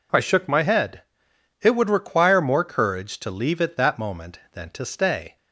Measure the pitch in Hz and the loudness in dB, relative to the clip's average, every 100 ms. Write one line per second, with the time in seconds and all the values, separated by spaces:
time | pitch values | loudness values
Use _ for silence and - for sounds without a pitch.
0 | _ 127 - 185 185 143 160 220 113 - | _ 0 2 0 2 0 2 0 -2 -8
1 | _ _ _ _ _ _ 214 240 214 202 | _ _ _ _ _ _ 2 2 2 0
2 | 196 165 175 190 139 139 - - 107 92 | 0 2 4 4 4 0 0 0 0 -2
3 | 101 - 110 95 131 165 170 147 135 143 | -8 -10 -8 -4 -2 -2 -2 0 -2 0
4 | 107 87 82 - _ - 82 - 123 - | -8 -8 -12 -16 _ -14 -14 -10 -10 -2
5 | 190 110 80 _ _ | -2 -2 -8 _ _